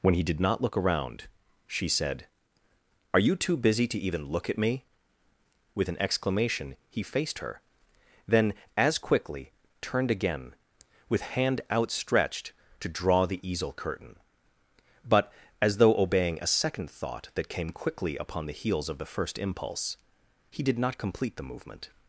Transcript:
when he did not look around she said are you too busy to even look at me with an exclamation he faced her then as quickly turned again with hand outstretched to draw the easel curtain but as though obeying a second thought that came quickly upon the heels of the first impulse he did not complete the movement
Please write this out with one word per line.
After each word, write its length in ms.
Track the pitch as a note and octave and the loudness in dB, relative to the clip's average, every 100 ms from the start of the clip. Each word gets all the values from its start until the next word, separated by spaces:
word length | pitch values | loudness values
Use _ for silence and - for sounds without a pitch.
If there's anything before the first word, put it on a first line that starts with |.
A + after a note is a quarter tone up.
when 140 | F#2+ | 4
he 80 | F2 | 4
did 160 | E2 D#2+ | 2 2
not 220 | F#2+ A2+ | 0 2
look 140 | B2 | 0
around 520 | G#2 F#2 D#2+ B1+ A1 - _ _ _ _ | 0 2 0 -2 -10 -18 _ _ _ _
she 200 | - E2 | -6 -2
said 380 | - D2 C2+ - _ _ _ _ _ _ _ _ | 0 -2 -4 -10 _ _ _ _ _ _ _ _
are 60 | F#2+ | 4
you 160 | A2+ | 4
too 200 | F#3 - | 2 0
busy 320 | D#3+ A2+ A2 A#2+ | 4 4 4 0
to 100 | G#2 | -2
even 300 | F#2 E2 C#2+ | -2 -4 -2
look 200 | E2 - | -4 -2
at 80 | G#2+ | 0
me 260 | A2 C3 _ _ _ _ _ _ _ _ _ | 0 -2 _ _ _ _ _ _ _ _ _
with 120 | - F2+ | -2 -2
an 120 | E2+ | 0
exclamation 760 | G2 - - F#2+ A#2 - C#2+ C2 _ | -2 -2 -2 0 0 -4 -8 -12 _
he 140 | - | -8
faced 340 | - C3+ D#3 - | -4 -4 -4 -8
her 240 | B1+ - _ _ _ _ _ _ - | -10 -12 _ _ _ _ _ _ 2
then 280 | A2+ A2 - - | 4 4 -2 -4
as 220 | - C3 D#3 | 2 2 2
quickly 540 | - C3+ - C#2+ C2 _ _ _ | 2 0 0 -12 -12 _ _ _
turned 300 | - B2+ C3 | -4 -2 0
again 460 | G2+ F#2+ C#2+ B1+ - _ _ - _ _ | 0 0 -2 -8 -20 _ _ -20 _ _
with 300 | A2+ - - | -2 0 0
hand 240 | C3 B2+ - | 0 0 0
outstretched 840 | A2 A#2 - - A#2 D2 - - _ _ - | 0 0 -4 2 2 4 -4 -12 _ _ -10
to 80 | F2+ | -8
draw 380 | D#2+ F2+ F#2 F2+ | 0 4 4 4
the 200 | F#2 F#2 | -2 -4
easel 280 | F2 D2 | -4 -6
curtain 440 | - E2 - A#1+ G#1 _ _ _ _ _ _ _ _ | -6 -8 -8 -14 -20 _ _ _ _ _ _ _ _
but 260 | A#2+ G#2+ - - - _ | 4 4 4 -14 -20 _
as 160 | G#2+ G2+ | 2 8
though 200 | A2+ G#2 | 6 8
obeying 420 | F#2+ F#2+ F2 D#2+ | 4 4 2 -2
a 140 | - | -2
second 360 | - D#3 - D2+ | 0 0 -4 -10
thought 380 | - C2 A#1+ - | -8 -8 -8 -6
that 160 | - D#2+ | -6 -4
came 240 | - E2 | -4 -6
quickly 420 | - - - F2 C#2 | -4 -6 -2 -4 -4
upon 300 | - - D2+ | -6 -6 -6
the 120 | D2 | -4
heels 300 | A2 E2+ D#2 | 0 0 -2
of 100 | D2 | -6
the 140 | D#2+ | -6
first 260 | - E2+ - | -4 -4 -4
impulse 600 | G2 F2+ - - - - _ _ _ _ _ | -6 -4 -6 -6 -8 -10 _ _ _ _ _
he 140 | - | -2
did 160 | C3+ A#2 | 0 0
not 180 | B2+ - | -2 -2
complete 400 | G#2 - B2 - | -6 -2 -6 -6
the 140 | C2 | -12
movement 400 | A#1+ - - - _ | -12 -14 -16 -18 _